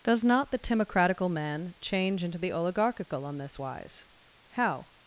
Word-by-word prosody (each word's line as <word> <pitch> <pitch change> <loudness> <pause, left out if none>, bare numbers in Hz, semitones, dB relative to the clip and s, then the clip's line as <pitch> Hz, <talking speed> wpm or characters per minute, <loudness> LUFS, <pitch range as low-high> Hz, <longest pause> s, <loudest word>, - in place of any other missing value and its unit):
Does 230 -1 +4
not 245 +3 +5
the 255 - +1
timocratical 190 -6 +2
man 155 +2 -4
change 190 -1 0
into 175 0 -4
the 180 +1 -2
oligarchical 185 - -1
on 145 0 -7
this 140 0 -9
wise? 135 -2 -8 0.5
How? - - 0
180 Hz, 155 wpm, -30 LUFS, 165-215 Hz, 0.5 s, not